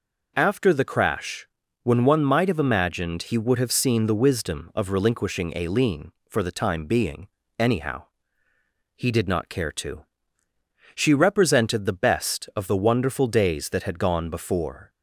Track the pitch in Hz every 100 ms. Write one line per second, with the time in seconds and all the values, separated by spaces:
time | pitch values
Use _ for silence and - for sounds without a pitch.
0 | _ _ _ - 170 - 196 139 131 -
1 | 90 69 - - - _ _ _ 120 120
2 | 127 156 139 143 190 156 139 104 90 80
3 | 87 85 - 117 110 123 123 - 135 113
4 | 110 107 139 123 - 76 82 - 95 95
5 | 107 117 98 - 85 85 85 104 127 76
6 | 73 _ _ 110 87 - 104 82 78 117
7 | 95 67 92 _ _ - 117 95 73 65
8 | - _ _ _ _ _ _ _ _ _
9 | 127 113 92 87 - - 78 - 76 69
10 | _ _ _ _ _ _ _ _ _ -
11 | 156 139 180 208 175 139 113 113 98 92
12 | 123 80 - - - - 95 98 104 120
13 | 131 - 127 110 95 76 - 95 101 87
14 | 95 85 82 80 - 92 73 65 - _